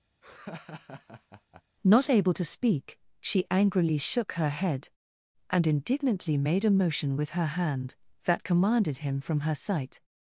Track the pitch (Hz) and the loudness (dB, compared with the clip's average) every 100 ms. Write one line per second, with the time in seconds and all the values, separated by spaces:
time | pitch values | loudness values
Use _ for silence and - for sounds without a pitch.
0 | _ _ - - - 165 - 156 - 135 | _ _ -20 -20 -16 -14 -14 -18 -16 -20
1 | _ 113 _ 101 _ - _ _ 185 220 | _ -20 _ -20 _ -20 _ _ 4 4
2 | 277 233 180 170 175 - 240 147 - - | 6 2 2 0 -2 0 0 0 -4 -20
3 | _ _ - 190 - 185 202 185 170 151 | _ _ -2 -2 0 2 2 2 2 0
4 | - 247 214 165 151 151 185 135 - _ | 0 -2 -4 -2 -2 0 -2 -2 -6 _
5 | _ _ _ _ _ 185 160 151 143 277 | _ _ _ _ _ 0 2 0 0 -2
6 | 277 196 - 143 143 180 214 196 180 - | 0 -2 -2 0 0 0 2 4 2 0
7 | 143 139 151 175 156 160 170 135 127 - | -2 -2 -2 -2 -2 -2 -2 -2 -6 -12
8 | - _ - 175 - 175 196 240 170 135 | -20 _ -2 -2 2 2 4 2 0 -2
9 | 143 139 - 147 151 147 - 175 131 - | -4 -4 -2 -2 0 -2 -2 -2 -4 -12
10 | _ _ | _ _